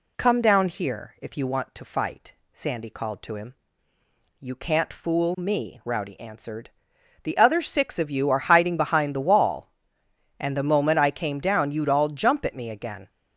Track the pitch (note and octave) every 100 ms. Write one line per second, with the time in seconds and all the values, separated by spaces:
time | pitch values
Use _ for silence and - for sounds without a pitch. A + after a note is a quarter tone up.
0 | _ - B3 A#3+ A3+ G3 F#3+ - D#3 G#2
1 | - _ C3+ - C3 C3 - - - -
2 | G#2+ D#2+ - _ _ - D3 A#2+ A2+ -
3 | A2 G2+ - G#2+ A2 - _ _ _ _
4 | _ _ _ _ B2+ B2+ - D#3+ D#3+ -
5 | E3+ E3 E3+ F3+ F3+ G3 G#2+ B2 A#2+ A2+
6 | G2+ F#2 A2+ G#2+ - A2 A#2+ _ _ _
7 | _ _ - - A#3+ E4 - - C#4 -
8 | D3 C3+ C#3 C3+ - E3+ F3 E3+ D3+ D#3+
9 | D3 C3+ C#3+ G3+ A2+ C2+ _ _ _ _
10 | _ _ _ _ C#3+ C#3 C#3+ D3+ D3 D#3+
11 | C#3+ - D#3 C#3+ F3+ G3+ C#3+ D3 C#3+ C#3
12 | D3+ C#3+ A3+ C#4+ - - A#2 G#2+ A2+ G2+
13 | F#2+ _ _